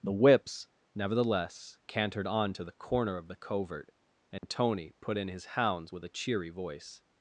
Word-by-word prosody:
The 100 - -1
whips, 130 +7 +7 0.3
nevertheless, 105 -3 0
cantered 105 -2 -1
on 105 -1 +1
to 90 - -8
the 85 - -12
corner 115 -7 -1
of 85 -1 -12
the 90 - -12
covert, 100 -4 -5 0.4
and - - -10
Tony 110 -10 0
put 105 -1 -2
in 100 -1 -2
his 90 -1 -9 0.2
hounds 85 0 +1
with 90 -1 -11
a 85 - -14
cheery 90 -10 -2
voice. 90 -5 -10
100 Hz, 175 wpm, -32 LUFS, 90-110 Hz, 0.4 s, whips